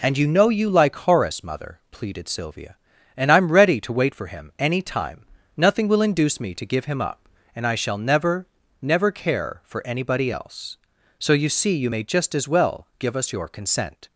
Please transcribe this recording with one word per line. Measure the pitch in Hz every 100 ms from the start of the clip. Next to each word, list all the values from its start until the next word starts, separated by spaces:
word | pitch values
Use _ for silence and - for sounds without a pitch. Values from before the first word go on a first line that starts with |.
"And | 131 139
you |
know | 147 170 220
you | 208 214
like | 180 147
Horace, | - - 170 87 -
mother!" | 82 78 - 85 _
pleaded | - 104 98 85
Sylvia. | - 80 76 76 - _ _ _
"And | - 135
I'm | 165 175
ready | 175 202 123
to | -
wait | 120 139
for | -
him, | 92 87 76 -
any | 143 180
time. | 185 117 73 76 - - _
Nothing | - 175 214 214
will | 208
induce | 214 170 151 -
me | 104
to | 87
give | 117 127
him | 147 139
up, | 101 - _ _ _
and | - 120
I |
shall | 113 - 101
never, | 117 151 170 175 185 _ _ _
never | 135 170 202
care | - 175 113 71 -
for | _ -
anybody | 127 123 127 127 131
else. | 104 - - - - _ _ _ _
So | -
you | 147 147
see | - 208 165
you | 123
may | 113
just | 107 180 -
as | 147 139
well | 165 135 - - _
give | 123
us | 131 -
your | 104 80
consent!" | - 101 - 101 - -